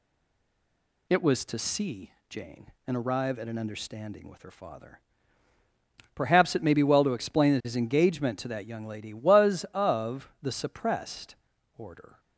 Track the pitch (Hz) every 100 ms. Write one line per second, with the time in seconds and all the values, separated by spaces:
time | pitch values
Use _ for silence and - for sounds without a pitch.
0 | _ _ _ _ _ _ _ _ _ _
1 | _ 180 170 127 - 113 - - 208 101
2 | 85 _ _ 110 101 - - _ - 123
3 | 120 131 131 123 110 113 110 101 - 110
4 | 107 92 85 - 92 - 90 80 82 -
5 | _ _ _ _ _ _ _ _ _ -
6 | _ - 127 175 170 - 156 147 143 143
7 | 139 120 - 160 143 139 120 120 117 143
8 | 180 151 139 107 123 110 101 113 110 107
9 | 107 107 143 208 208 185 - 196 202 117
10 | 113 135 - _ 139 - 139 - 226 165
11 | - - - - _ _ _ - 104 82
12 | - _ _